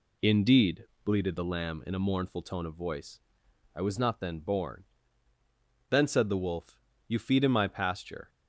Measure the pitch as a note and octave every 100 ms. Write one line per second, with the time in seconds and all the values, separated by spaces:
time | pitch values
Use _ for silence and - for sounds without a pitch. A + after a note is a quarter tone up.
0 | _ _ G#2+ G#2 G#2 C3 G2 D#2+ - _
1 | - G#2 F#2+ E2 F2 F2 E2 D#2+ - F#2
2 | G2 F#2+ F2+ F2+ - F#2 E2 D#2+ F2 D2
3 | - - _ _ _ _ _ - G2 F#2+
4 | B2 - F2+ E2 D#2 G2+ D#2 G#1+ - _
5 | _ _ _ _ _ _ _ _ _ C3+
6 | D3 C3+ G#2+ G2 F2+ E2+ - _ _ _
7 | _ A2+ - C3+ C3+ A#2 G2 - F#2 F#2
8 | - - - _